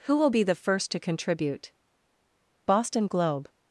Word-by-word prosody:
Who 285 +1 +3
will 300 -2 +5
be 230 -5 +3
the 185 -2 +2
first 195 +3 -1
to 180 - -4
contribute? 165 -4 -3 0.9
Boston 215 +2 +2
Globe. 160 -7 -1
185 Hz, 145 wpm, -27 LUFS, 165-220 Hz, 0.9 s, will